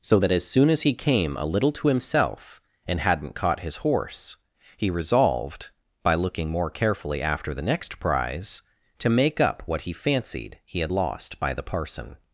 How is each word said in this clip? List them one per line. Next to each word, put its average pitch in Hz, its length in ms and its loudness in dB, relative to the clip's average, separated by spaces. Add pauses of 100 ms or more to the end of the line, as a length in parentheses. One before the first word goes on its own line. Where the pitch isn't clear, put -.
So - 180 4
that 92 140 4
as 90 160 4
soon 139 220 6
as 160 140 2
he 143 100 4
came 95 440 0
a 73 80 -4
little 104 280 2
to - 160 0
himself, 123 720 0 (260)
and 87 140 -2
hadn't 78 340 0
caught 87 240 0
his 80 180 -6
horse, - 600 -2 (380)
he 101 140 0
resolved, 85 800 0 (320)
by 82 140 4
looking 85 340 -2
more 82 220 -2
carefully 78 500 -2
after 76 320 -2
the 65 80 -6
next - 380 -4
prize, 71 640 0 (360)
to 120 100 0
make 131 320 2
up - 260 0
what 80 160 -2
he 87 100 -8
fancied 80 720 -4
he - 140 -6
had 80 140 -2
lost - 480 -2
by 69 140 -2
the - 100 -6
parson. - 540 -6 (160)